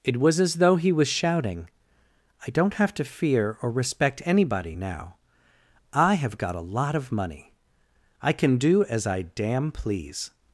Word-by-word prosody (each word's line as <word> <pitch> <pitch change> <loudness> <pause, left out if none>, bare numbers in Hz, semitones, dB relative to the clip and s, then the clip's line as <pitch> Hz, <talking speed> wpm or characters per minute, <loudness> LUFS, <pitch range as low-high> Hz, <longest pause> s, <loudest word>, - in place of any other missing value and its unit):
It 125 -2 -1
was 160 +5 +4
as 180 -3 +3
though 180 +1 +6
he 185 +2 +2
was 155 -4 +3
shouting: 140 - -1 0.8
"I - - -8
don't 185 +6 +1
have 205 -2 +2
to 150 - -2
fear 130 -8 -1
or 120 - -2
respect 130 +3 -1
anybody 110 - +1
now! 90 -1 -10 0.7
I 170 +7 +5
have 130 - -2
got 90 -3 -4
a 85 - -8
lot 130 - -3
of 135 -5 -4
money. 85 -9 -6 0.7
I - - +2
can 130 -1 +2
do 175 +10 +4
as 110 -1 -3
I 95 -1 -2
damn 115 - -3
please." 95 - -6
130 Hz, 170 wpm, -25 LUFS, 95-165 Hz, 0.8 s, though